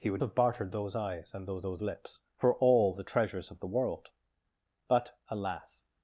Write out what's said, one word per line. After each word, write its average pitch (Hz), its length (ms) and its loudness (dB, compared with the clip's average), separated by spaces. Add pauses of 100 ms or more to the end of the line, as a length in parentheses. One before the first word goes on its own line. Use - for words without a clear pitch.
He 110 80 0
would 98 140 0
have - 160 -2
bartered 113 360 2
those 101 220 -4
eyes 98 400 -4
and 98 140 -8
those 92 180 -4
those 92 180 -4
lips - 440 -8 (100)
for 123 200 4
all 117 380 6
the 92 120 -8
treasures 98 440 0
of - 120 -14
the 95 120 -6
world. 110 360 -2 (800)
But, 123 280 2 (140)
alas! 98 540 -6 (180)